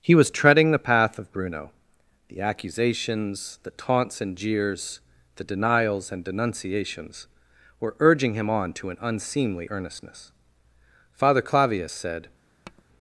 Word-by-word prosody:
He 170 Hz, -, +7 dB
was 150 Hz, -3 st, +7 dB
treading 155 Hz, +2 st, +7 dB
the 145 Hz, -4 st, +1 dB
path 115 Hz, -2 st, +4 dB
of 105 Hz, -, -14 dB
Bruno: 90 Hz, -6 st, -7 dB, 0.6 s
the -, -, -13 dB
accusations, 110 Hz, -4 st, -3 dB
the -, -, -12 dB
taunts 125 Hz, -1 st, -1 dB
and 95 Hz, -3 st, -6 dB
jeers, 100 Hz, -3 st, -3 dB, 0.4 s
the -, -, -10 dB
denials 105 Hz, -1 st, 0 dB
and 95 Hz, -2 st, -9 dB
denunciations, 100 Hz, -1 st, -6 dB, 0.5 s
were 110 Hz, -1 st, -5 dB
urging 150 Hz, -6 st, +5 dB
him 110 Hz, 0 st, -3 dB
on 100 Hz, -7 st, -2 dB
to 95 Hz, -, -9 dB
an 90 Hz, -, -10 dB
unseemly 110 Hz, -, -4 dB
earnestness. 95 Hz, -5 st, -11 dB, 0.8 s
Father 135 Hz, 0 st, +3 dB
Clavius 135 Hz, -10 st, +1 dB
said 85 Hz, -1 st, -8 dB
110 Hz, 130 wpm, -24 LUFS, 95-120 Hz, 0.8 s, He